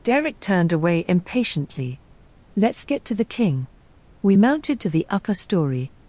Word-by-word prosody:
Derek 285 +5 +1
turned 175 -4 +1
away 170 +1 +1
impatiently. 160 - -1 0.5
"Let's 220 +3 +2
get 285 -1 -3
to 235 - -2
the 225 0 -1
king." 145 - -1 0.6
We 195 -1 +5
mounted 275 +5 +3
to 200 - -1
the 160 +1 0
upper 200 +1 -1
story. 140 -9 -1
195 Hz, 150 wpm, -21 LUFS, 165-230 Hz, 0.6 s, We